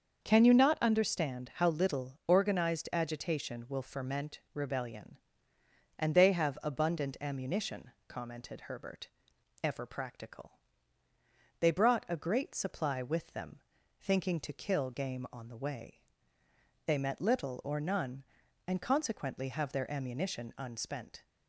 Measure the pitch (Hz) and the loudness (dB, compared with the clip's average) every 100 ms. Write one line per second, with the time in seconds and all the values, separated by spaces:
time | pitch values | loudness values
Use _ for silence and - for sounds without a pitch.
0 | _ _ - 220 240 247 277 - 220 220 | _ _ 4 8 10 10 8 4 2 2
1 | 214 - 147 127 127 - 175 156 185 139 | 0 0 -2 -2 -8 2 2 4 2 2
2 | 127 131 - 185 196 190 170 165 - 170 | -4 -8 4 4 4 0 0 -2 -2 -2
3 | 156 151 - 151 - 120 120 135 - 139 | -2 -4 -2 -2 -4 -10 -6 -6 -4 -6
4 | 131 139 147 - _ 147 139 131 120 110 | -4 -4 -6 -12 _ -6 -2 -2 -4 -8
5 | - - _ _ _ _ _ _ _ - | -16 -20 _ _ _ _ _ _ _ -2
6 | 156 156 190 175 151 135 151 135 156 165 | 4 8 8 6 0 -2 -6 0 0 0
7 | 139 135 147 135 131 196 - 107 95 _ | -4 -4 -6 -4 -4 -4 -4 -10 -14 _
8 | _ - 120 120 - 117 - 123 - - | _ -10 -8 -12 -12 -14 -10 -10 -10 -12
9 | - _ _ _ _ _ 151 - 123 - | -16 _ _ _ _ _ -4 -4 -8 -6
10 | 127 - 113 - - _ _ _ _ _ | -8 -8 -14 -14 -18 _ _ _ _ _
11 | _ _ _ _ _ _ 170 160 226 240 | _ _ _ _ _ _ 2 4 4 4
12 | - 170 170 226 - - 180 - 151 131 | -2 -4 0 -2 -2 -6 -8 -2 -2 -2
13 | 127 165 - 107 78 147 _ _ _ _ | 0 -2 -2 -10 -10 -14 _ _ _ _
14 | - 190 185 170 - - - 180 131 123 | 0 0 2 -4 -6 -10 -2 0 0 -4
15 | 135 127 127 123 117 117 139 135 - _ | -4 -4 -8 -10 -12 -6 -6 -6 -12 _
16 | _ _ _ _ _ _ _ _ - 143 | _ _ _ _ _ _ _ _ 0 2
17 | 135 135 190 254 135 127 - 147 156 196 | 2 0 2 2 0 -6 -4 -2 0 -2
18 | 131 135 - _ _ _ - 185 - 285 | -2 -8 -16 _ _ _ -4 -4 2 0
19 | 302 - 139 - 131 156 143 135 131 143 | 0 -4 -6 -4 -6 -2 -2 -2 -2 -4
20 | 127 123 185 - 120 - 127 117 - 131 | -4 -2 -4 -4 -10 -8 -8 -8 -8 -8
21 | 107 - _ _ | -10 -18 _ _